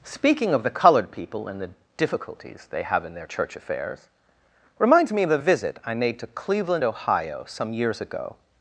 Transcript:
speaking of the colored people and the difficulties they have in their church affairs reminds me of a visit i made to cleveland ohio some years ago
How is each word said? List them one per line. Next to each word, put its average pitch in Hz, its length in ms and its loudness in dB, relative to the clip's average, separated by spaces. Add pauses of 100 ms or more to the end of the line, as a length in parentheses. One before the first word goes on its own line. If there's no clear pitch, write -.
speaking 247 500 2
of 120 100 2
the 120 60 0
colored 127 420 6
people 104 360 -10
and 98 140 -10
the 90 80 -6 (280)
difficulties - 720 -6
they 85 140 -4
have 87 220 -2
in 82 80 -12
their 85 140 -12
church - 300 -6
affairs 76 440 -6 (760)
reminds 269 340 4
me 208 120 0
of 160 60 0
a 156 80 4
visit 139 480 0
i 117 100 -4
made 120 260 -2
to - 80 -10
cleveland 180 560 -2
ohio 85 640 -2
some 113 260 -6
years 113 280 -2
ago - 360 -8 (240)